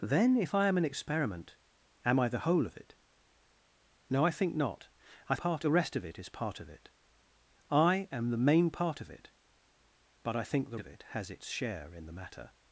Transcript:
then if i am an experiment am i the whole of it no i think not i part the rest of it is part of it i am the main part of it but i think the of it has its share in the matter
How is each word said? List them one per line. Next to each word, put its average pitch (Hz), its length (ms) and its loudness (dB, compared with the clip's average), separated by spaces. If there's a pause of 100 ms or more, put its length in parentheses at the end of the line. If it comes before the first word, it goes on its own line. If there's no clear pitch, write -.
then 185 340 4
if 202 200 0
i 196 120 4
am 185 120 4
an 170 60 4
experiment 131 720 -4 (460)
am 127 160 4
i 127 80 2
the 117 120 -2
whole 160 280 2
of - 120 -12
it - 160 -20 (1160)
no 135 140 2
i 175 60 4
think 175 260 -2
not 127 320 -2 (400)
i 127 80 0
part 170 280 -2
the 151 80 2
rest 160 260 2
of 98 80 -2
it 82 140 -10
is 92 100 -14
part - 320 -8
of 80 80 -14
it 78 220 -20 (800)
i 175 400 4
am 120 220 -2
the 120 160 4
main 165 240 6
part 175 280 -2
of - 80 -12
it - 220 -18 (920)
but 113 120 -2
i 117 60 0
think 131 300 -2
the 113 80 -8
of 101 80 -10
it - 240 -18
has 101 200 -6
its - 180 -12
share 87 460 -6
in 82 120 -12
the 82 60 -12
matter 90 400 -14 (180)